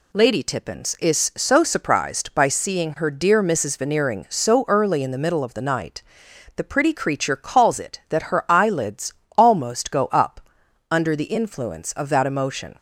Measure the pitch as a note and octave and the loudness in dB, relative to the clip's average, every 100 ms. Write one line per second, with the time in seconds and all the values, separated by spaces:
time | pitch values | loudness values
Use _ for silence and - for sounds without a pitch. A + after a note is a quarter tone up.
0 | _ G3 A#3 G3 - B2 - - C3+ - | _ 2 2 2 -4 -8 -8 -10 -10 -2
1 | E3 D3+ - - - C#4 E4 - - G#2 | 0 0 -4 -6 2 2 2 -4 0 0
2 | C#2+ - - - C#3 - - F#3 D#3+ D3 | 0 -8 -6 0 0 0 -4 -2 -4 -2
3 | D#3+ C#3 F3+ G#3+ F#3 E3 D3 - C3+ D3+ | -4 0 2 4 4 0 -2 -4 -2 0
4 | C#3 G2 - - - B3 - G#3 G#3 D#3 | 0 -4 -8 -4 2 2 2 0 2 0
5 | C3 C3 E3 E3+ B2+ G#2+ C3+ B2+ E2+ - | -2 -4 -2 -2 -4 -6 -4 -4 -6 -16
6 | _ _ - - - - - C4+ D4+ D#4 | _ _ -20 -20 -14 -10 -2 0 0 0
7 | E3+ C#3+ - C#3 - B3+ A3 B2+ F2 - | -4 -2 -2 -4 0 4 4 2 -10 -16
8 | _ D#3 - F#3+ - F3 A3 E3+ G#2 G#3 | _ -4 -2 -4 4 4 4 0 -4 -6
9 | - _ _ - A#3 G3+ A#2+ A#2+ - C#3+ | -14 _ _ 6 6 6 -2 -8 -4 -2
10 | C3 D3+ - - _ _ _ _ _ E3 | 2 2 2 -2 _ _ _ _ _ 0
11 | D#3+ D3+ D3+ A3+ A3 - A#2 D#2+ - - | 0 -2 -2 -4 -4 -6 -8 -6 -10 -8
12 | C#3+ C#3+ C3+ C#3 C3+ - - - | 0 2 2 -2 -4 -6 -14 -16